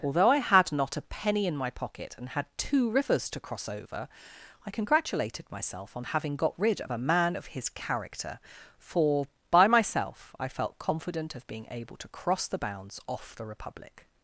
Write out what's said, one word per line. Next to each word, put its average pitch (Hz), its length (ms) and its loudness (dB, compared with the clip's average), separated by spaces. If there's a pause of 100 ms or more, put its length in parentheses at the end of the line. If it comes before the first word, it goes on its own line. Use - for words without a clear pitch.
Although 156 260 4
I 285 80 6
had 196 340 6
not 143 260 0
a - 40 -4
penny 208 440 -2
in 170 100 0
my 131 140 -2
pocket - 480 -8
and 127 120 -10
had - 160 -4 (120)
two 254 320 2
rivers 220 420 2
to - 80 -6
cross - 300 -8
over, 104 380 -8 (580)
I 196 60 -6
congratulated 208 800 0
myself 98 440 -10
on 123 100 -6
having 143 320 -2
got 160 200 2
rid 214 240 2
of - 120 -4
a 120 60 -2
man 170 380 2
of - 120 -6
his - 220 -6
character, - 720 -6 (400)
for 147 480 2 (240)
by 180 160 10
myself 208 720 2
I 131 80 -2
felt - 320 -4
confident 160 560 -4
of 151 120 -12
being 110 240 -10
able 120 260 -8
to - 120 -14
cross - 400 -2
the 139 120 -4
bounds 98 480 -6
off - 300 -8
the 113 80 -8
Republic. - 640 -12 (160)